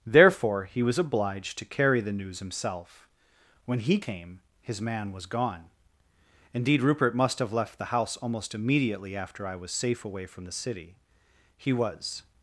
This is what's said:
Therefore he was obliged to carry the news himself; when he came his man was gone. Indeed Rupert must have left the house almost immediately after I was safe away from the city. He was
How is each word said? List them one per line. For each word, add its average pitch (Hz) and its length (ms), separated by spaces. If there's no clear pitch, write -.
Therefore 117 600
he 123 160
was 120 160
obliged 104 600
to - 80
carry 135 360
the 101 120
news 95 260
himself; 92 680
when 123 140
he 156 200
came 90 420
his 104 200
man 110 300
was 95 140
gone. 110 400
Indeed 127 300
Rupert 139 320
must 123 240
have 113 120
left 110 280
the 98 60
house 117 320
almost 117 380
immediately 107 600
after 98 280
I 92 120
was 90 160
safe 120 320
away 95 200
from 90 200
the 90 80
city. 92 420
He 135 160
was 110 500